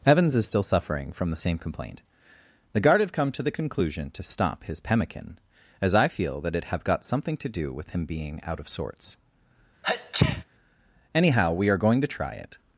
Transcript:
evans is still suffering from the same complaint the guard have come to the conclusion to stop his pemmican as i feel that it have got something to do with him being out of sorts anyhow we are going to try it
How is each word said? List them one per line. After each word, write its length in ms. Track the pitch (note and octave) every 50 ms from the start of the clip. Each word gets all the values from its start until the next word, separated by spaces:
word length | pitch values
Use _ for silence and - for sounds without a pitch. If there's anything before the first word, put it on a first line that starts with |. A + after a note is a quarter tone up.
| -
evans 320 | C3+ D3 E3+ F3+ D#3 C3
is 120 | A#2+ G#2+
still 160 | - - G#2 G2
suffering 480 | - - F2 - - D#2 C#2+ C#2 C#2
from 180 | - - F#2 E2+
the 60 | D#2+
same 240 | - - F2+ E2+ D#2+
complaint 420 | - E2 D2 - C2 G#1+ G1+ - _ _ _ _ _ - - - _ _ _ _ _ _ _
the 60 | A2
guard 220 | F#2+ C#3+ F3 G#3
have 100 | G#3+ F3
come 200 | - - C#3+ C#3 B2+
to 100 | - B2
the 80 | D3+
conclusion 580 | - - D#3+ D3 - - F#2 D#2 D2 F2 D2 C2+
to 140 | - - F#2+
stop 400 | - - - F#2+ D#2 - - -
his 160 | - D#2+ -
pemmican 580 | - - A2+ A#2 - - - - - E2 E2+ - _ _ _ _ _ _ _ _
as 140 | G2 F#2+ F2+
i 140 | G#2 B2
feel 340 | F3 - - F#2 D2 C2 D2
that 140 | D2 E2+ E2
it 100 | E2+ -
have 180 | - - - -
got 220 | - F2 - -
something 320 | - B2 C#3 - E3+ D#3
to 100 | - -
do 240 | C3 A2 F2 D#2 C#2
with 180 | B1+ C#2 - -
him 160 | - F2+ E2
being 340 | - D#2+ D#2+ D#2 D2+ D2+ -
out 180 | - E2 E2 -
of 80 | D#2+
sorts 500 | - - - D#2 G1+ - _ - - - _ _ _ _ _ _ _ _ _ _ _ _ _ - - A#3+ - - - - - - - - - - _ _ _ _ _ _ _ _ _ _ _ _ _ -
anyhow 400 | D#3+ F3+ E3+ B2+ A#2 F2+ E2 E2+
we 160 | F2 G2+ G2+
are 80 | G2+ F2+
going 240 | G2+ G#2+ A#2 C3+
to 40 | C#3+
try 260 | C#3+ - - D#2 C2+
it 260 | - - - - - _ _ _ _